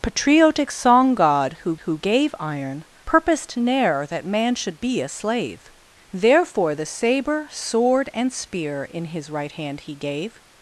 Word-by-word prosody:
PATRIOTIC 305 0 +4
SONG 255 +1 +5
God, 150 - +2
who 170 -2 -3
who 165 -3 -3
gave 245 - +1
iron, 145 -1 -7 0.2
purposed 320 -4 +1
ne'er 240 - +1
That 165 +1 -7
man 220 +6 0
should 195 -9 -6
be 250 0 -2
a - - -5
slave: 225 +3 -5 0.4
Therefore 225 - +3
the 155 0 -6
sabre, 275 - -1
sword, 255 +4 +1
and 250 +3 -2
spear 145 - -6
In 170 0 -9
his 160 -3 -10
right 150 -1 -6
hand 145 -3 -9
He 150 -2 -13
gave. 145 +9 -7
210 Hz, 155 wpm, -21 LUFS, 155-255 Hz, 0.4 s, SONG